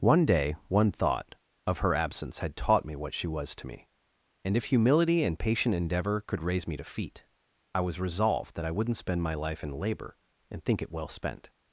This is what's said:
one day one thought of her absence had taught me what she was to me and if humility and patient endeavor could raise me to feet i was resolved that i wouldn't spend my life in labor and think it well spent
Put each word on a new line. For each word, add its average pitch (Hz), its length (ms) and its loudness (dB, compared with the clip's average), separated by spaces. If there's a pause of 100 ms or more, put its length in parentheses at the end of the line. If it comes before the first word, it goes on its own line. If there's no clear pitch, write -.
one 160 240 6
day 78 300 2 (120)
one 104 240 4
thought - 440 -2 (320)
of 92 120 0
her 92 140 2
absence 73 460 -2
had 82 180 -4
taught - 300 2
me 76 100 -6
what 71 180 -6
she - 140 -6
was 76 300 -4
to - 100 -12
me 58 220 -14 (560)
and 98 100 0
if 117 120 0
humility 156 580 4
and 85 120 0
patient 107 380 2
endeavor 87 460 0
could 90 200 -4
raise 87 280 -2
me 76 80 -4
to 71 80 -10
feet - 400 -8 (500)
i 92 60 2
was 87 180 -2
resolved 92 560 0
that 80 100 -4
i 80 60 -2
wouldn't 113 240 0
spend 90 260 -2
my 80 140 -2
life 78 260 -4
in 73 120 -6
labor 87 420 -6 (340)
and - 140 -10
think 117 180 0
it - 120 -8
well 78 160 -6
spent - 400 -8 (240)